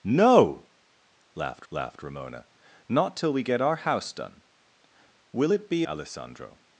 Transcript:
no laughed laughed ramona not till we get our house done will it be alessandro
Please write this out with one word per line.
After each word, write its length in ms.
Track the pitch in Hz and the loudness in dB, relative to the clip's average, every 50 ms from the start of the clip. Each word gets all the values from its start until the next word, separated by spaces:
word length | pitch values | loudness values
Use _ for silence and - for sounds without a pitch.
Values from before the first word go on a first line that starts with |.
| - | 0
no 640 | 92 123 170 208 247 254 196 113 78 65 - - _ _ _ _ _ _ _ _ _ _ _ _ _ _ | 2 4 6 6 8 8 8 8 6 2 -8 -16 _ _ _ _ _ _ _ _ _ _ _ _ _ _
laughed 320 | 82 76 67 62 - - - | -6 -6 -6 -6 -10 -14 -8
laughed 340 | 76 76 65 - - - | -6 -6 -6 -6 -10 -14
ramona 440 | - 71 69 69 67 64 62 60 - _ _ _ _ - - - _ - | -14 -12 -12 -12 -12 -12 -14 -16 -18 _ _ _ _ -20 -20 -20 _ 0
not 280 | 113 143 180 - - | 0 0 0 0 -4
till 160 | - 170 156 | -4 -2 -2
we 100 | 139 135 | 0 -2
get 180 | 117 127 123 120 | 0 0 0 0
our 160 | 131 147 160 | 0 0 -2
house 360 | 156 - 165 139 110 - - | -2 -2 -2 -2 -2 -4 -8
done 300 | - - 58 50 - - _ _ _ _ _ _ _ _ _ _ _ _ _ _ _ _ _ _ | -10 -12 -12 -12 -14 -20 _ _ _ _ _ _ _ _ _ _ _ _ _ _ _ _ _ _
will 200 | - 113 139 160 | -2 0 2 2
it 180 | 202 202 208 - | 2 0 0 -4
be 160 | 175 170 165 | -2 -2 -2
alessandro 760 | - 78 76 71 - - - 62 64 62 - 64 52 - _ _ _ _ | -2 -4 -8 -10 -12 -12 -14 -14 -14 -14 -16 -16 -18 -18 _ _ _ _